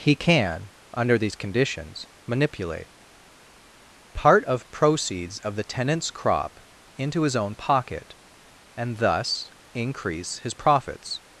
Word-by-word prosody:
He 145 -1 +5
can, 105 - +3 0.2
under 120 -1 +4
these 105 -3 -2
conditions, 100 - -2 0.2
manipulate 120 - -2 1.3
part - - +7
of 130 -2 -2
proceeds 100 - +1
of 105 -1 -6
the 105 - -3
tenant's 150 +9 -1
crop - - -1 0.4
into 145 +5 -2
his 150 -4 +2
own 105 -3 -1
pocket, 130 +2 -1 0.6
and 120 -1 -5
thus 115 0 +1 0.2
increase 115 -9 -5
his - - -6
profits. - - +1
120 Hz, 115 wpm, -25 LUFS, 100-140 Hz, 1.3 s, part